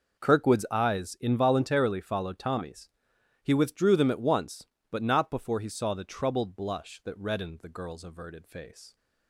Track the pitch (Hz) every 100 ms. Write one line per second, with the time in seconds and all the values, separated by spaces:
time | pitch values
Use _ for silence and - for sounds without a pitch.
0 | _ _ - 147 135 120 95 110 117 98
1 | 90 - 120 120 131 131 131 143 123 95
2 | - 101 92 92 131 127 78 - - _
3 | _ _ _ _ - 139 151 - 196 180
4 | 135 117 127 131 80 - - _ _ 110
5 | 113 139 156 135 - 113 107 - 110 95
6 | 92 - 131 127 104 92 98 92 - -
7 | - 101 101 107 90 82 87 80 87 85
8 | 87 80 85 82 _ 90 67 - - _
9 | _ _